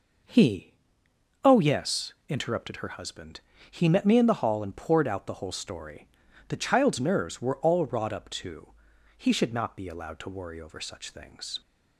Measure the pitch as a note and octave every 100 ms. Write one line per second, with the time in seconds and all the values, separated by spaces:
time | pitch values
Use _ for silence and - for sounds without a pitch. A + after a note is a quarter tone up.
0 | _ _ _ B3+ D3 F#2+ - _ _ _
1 | _ _ _ _ C4+ B3+ D3 G#2+ - -
2 | - _ _ C#3 - G#2+ - - G2+ -
3 | F2+ - D#2+ - _ _ - - E3+ F#3+
4 | G3+ A#3 A#3 G3+ A#2 G#2+ G2+ - - E3
5 | C3+ G2 - G2 F#2+ - - F2 D#2 D2+
6 | - _ _ - _ - - A3 C#4 C#3
7 | C3+ G3 E2+ - A#2+ C3+ D#3+ F3 C#3+ A#2+
8 | G#2+ F#2+ - - F#2 D2+ - _ _ _
9 | _ _ C4 - C#3+ A#2 A2 - F#2 E2
10 | D#2+ E2 F#2+ F#2+ F2 E2 D#2 - - -
11 | - D#2 D2 - - - _ _ _